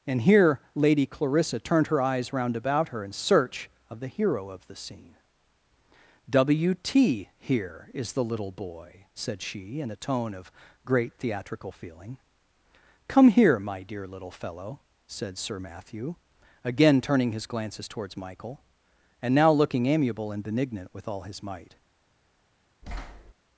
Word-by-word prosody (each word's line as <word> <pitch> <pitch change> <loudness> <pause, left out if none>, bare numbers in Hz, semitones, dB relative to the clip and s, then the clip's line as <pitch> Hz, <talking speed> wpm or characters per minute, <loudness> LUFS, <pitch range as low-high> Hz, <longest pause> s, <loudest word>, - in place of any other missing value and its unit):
And 130 -3 -1
here 175 - +7 0.2
Lady 150 -1 +4
Clarissa 155 +4 -1
turned 160 -3 +2
her 155 -4 +1
eyes 130 -1 -2
round 120 -3 -2
about 140 +7 0
her 115 -4 -7
in 100 - -12
search - - +1 0.2
of 115 -1 -14
the 130 - -8
hero 130 - -2
of 95 -1 -16
the - - -18
scene." - - -15 1.1
W 150 +7 +3
T 260 +7 +2
here 110 -10 -4
is - - -6
the 130 - -1
little 110 -4 -6
boy?" 90 0 -14
said 95 -3 -7
she, 105 - -8
in 115 - -7
a 105 - -12
tone 120 -6 -4
of 90 -3 -16 0.3
great 125 -2 0
theatrical 105 -3 -7
feeling." 90 +9 -16 0.9
Come 270 -1 +9
here, 220 - +6
my 95 -2 -8
dear 100 -2 -11
little 95 -1 -13
fellow!" - - -12 0.3
said 95 -1 -9
Sir 110 -1 -6
Matthew, 105 - -11 0.5
again 135 +2 +5
turning 125 -3 +1
his 110 -1 -7
glances 110 -3 -8
towards 100 -2 -10
Michael, 95 -2 -13 0.6
and 125 +1 0
now 155 +3 +7
looking 145 -5 +2
amiable 120 -8 0
and 105 0 -7
benignant 110 -3 -5
with 100 +3 -12
all 95 -2 -8
his 100 0 -13
might. 95 -5 -13
115 Hz, 150 wpm, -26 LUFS, 100-140 Hz, 1.1 s, Come